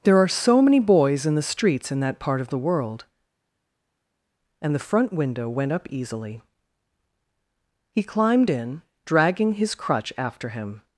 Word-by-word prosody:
There 195 -2 +6
are 190 0 +6
so 245 +8 +4
many 280 0 +6
boys 155 - +3
in 155 - +1
the 150 - 0
streets 150 - -1
in 135 - -3
that 135 -1 -3
part 135 -2 -3
of 130 - -9
the 140 - -4
world. 130 -7 -3 1.6
And 150 -1 -2
the 145 - -5
front 225 +2 +1
window 125 -8 -4
went 140 +4 -3
up 175 +2 -4
easily. 115 -4 -9 1.5
He 215 - 0
climbed 220 0 +2
in, 130 +2 -5 0.2
dragging 180 +7 +2
his 215 +1 -2
crutch 110 - -3
after 125 -1 -7
him. 110 -2 -11
150 Hz, 160 wpm, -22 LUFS, 125-200 Hz, 1.6 s, There